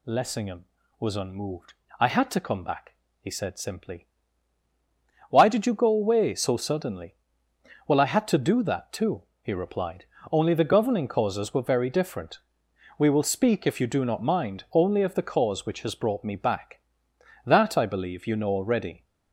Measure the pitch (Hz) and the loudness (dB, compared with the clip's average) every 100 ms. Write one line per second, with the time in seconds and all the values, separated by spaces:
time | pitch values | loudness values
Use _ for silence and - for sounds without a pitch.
0 | - 117 127 - 101 90 90 _ _ _ | -4 -6 -4 -8 -8 -10 -18 _ _ _
1 | 110 98 95 95 101 90 - _ _ - | -4 -4 -8 -8 -8 -10 -14 _ _ -2
2 | 123 - 277 185 - 101 92 - - _ | 0 2 0 -4 -4 -6 -4 -10 -12 _
3 | _ _ - - 95 - - 90 - 87 | _ _ -12 -8 -8 -8 -10 -10 -12 -16
4 | _ _ _ _ _ _ _ _ _ _ | _ _ _ _ _ _ _ _ _ _
5 | _ _ - 127 202 220 247 208 226 220 | _ _ 4 6 6 4 -2 2 2 2
6 | 208 226 170 - - 120 - 156 143 92 | 2 2 2 0 -2 -2 -2 -4 -4 -10
7 | 87 _ _ _ _ _ _ - - 143 | -14 _ _ _ _ _ _ -20 2 4
8 | 139 190 - 156 127 240 180 92 - - | 4 2 2 0 2 2 0 -4 -6 -4
9 | 220 104 _ _ - 92 90 - 87 90 | -2 -2 _ _ -6 -6 -4 -6 -6 -8
10 | - _ - 156 160 165 160 196 233 220 | -20 _ -2 0 2 2 4 4 4 -2
11 | 127 - 104 98 101 139 120 127 127 185 | -2 -2 -2 -2 -2 -4 0 0 0 -2
12 | 180 - 82 - _ _ _ _ - - | -2 -8 -12 -18 _ _ _ _ -20 2
13 | 147 147 143 - 254 208 147 - 123 139 | 4 4 0 2 2 4 -2 -2 -2 0
14 | 123 101 117 180 120 95 - 165 185 208 | 0 -2 -2 -2 -2 -10 0 2 4 2
15 | 190 190 - 156 113 98 - - 113 - | 0 -2 -2 0 0 -2 -6 -8 -8 -4
16 | 117 101 107 101 123 104 - - _ _ | -4 -2 -6 -4 -2 -4 -8 -20 _ _
17 | _ _ _ - 120 170 220 - 113 98 | _ _ _ -16 4 4 4 0 0 -2
18 | 90 90 - 107 104 98 95 117 92 - | -6 -6 -4 -2 0 -2 0 -2 -4 -12
19 | _ _ _ | _ _ _